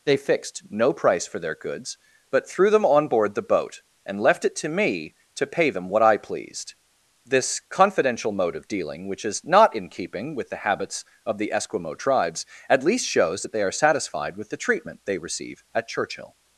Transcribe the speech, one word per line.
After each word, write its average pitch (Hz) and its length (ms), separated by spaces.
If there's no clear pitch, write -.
They 143 120
fixed - 520
no 113 240
price 98 340
for - 120
their 82 160
goods, - 420
but 131 180
threw 196 200
them 208 160
on 147 220
board 107 280
the 113 60
boat, 92 420
and 98 140
left 147 260
it - 120
to 160 120
me 147 440
to 139 100
pay 160 240
them 92 200
what 104 120
I 110 160
pleased. - 560
This 123 360
confidential 135 720
mode 92 240
of 76 120
dealing, 87 400
which 95 180
is 104 200
not 196 300
in 92 140
keeping 101 440
with 92 160
the 90 140
habits - 420
of 104 140
the 104 160
Esquimaux 87 420
tribes, 117 520
at 127 160
least 226 220
shows 92 380
that - 120
they 107 100
are 95 100
satisfied 92 640
with 104 140
the 147 60
treatment - 480
they 98 140
receive 67 460
at 113 140
Churchill. - 500